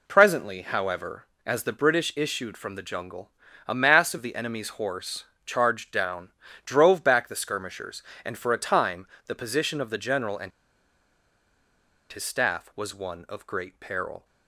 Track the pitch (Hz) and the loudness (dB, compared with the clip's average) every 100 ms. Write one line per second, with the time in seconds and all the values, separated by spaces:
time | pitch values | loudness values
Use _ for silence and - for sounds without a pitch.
0 | _ 190 208 160 101 92 90 110 95 90 | _ 8 8 6 -4 -10 -4 -2 0 -4
1 | 85 - _ _ - 117 - 110 147 165 | -6 -12 _ _ -6 -4 -4 2 4 4
2 | 156 - 151 - 117 - 110 98 92 92 | -2 -4 -4 -4 -8 -8 -10 -10 -8 -8
3 | 90 90 98 _ - - - 127 135 156 | -8 -14 -16 _ -20 -16 -8 2 6 6
4 | 170 - 120 - 117 113 104 - 104 92 | 6 -6 -8 -6 -6 -6 -10 -6 -6 -6
5 | - - - _ - 127 120 113 - 104 | -8 -12 -14 _ -6 2 2 2 -4 -2
6 | 92 87 92 _ - - - 131 170 185 | -2 -6 -14 _ -20 -18 0 6 8 8
7 | 139 123 - 110 - 101 92 - - - | 4 4 2 -10 -6 -6 -8 -10 -12 -14
8 | - - - 117 123 117 - 185 107 90 | -18 -12 -10 -4 -2 -2 2 2 2 -4
9 | 98 - - - 120 135 151 151 117 107 | -14 -20 -12 -8 -2 -2 -2 -4 -4 -6
10 | 107 135 113 101 95 _ _ _ _ _ | -2 -2 -2 -6 -8 _ _ _ _ _
11 | _ _ _ _ _ _ _ _ _ _ | _ _ _ _ _ _ _ _ _ _
12 | _ 104 - - 120 87 - - 104 98 | _ -10 -6 2 2 2 -8 -8 -8 -6
13 | 92 85 85 101 - 98 92 _ - 92 | -8 -8 -10 -12 -6 -6 -6 _ -8 -6
14 | 92 - _ _ | -6 -10 _ _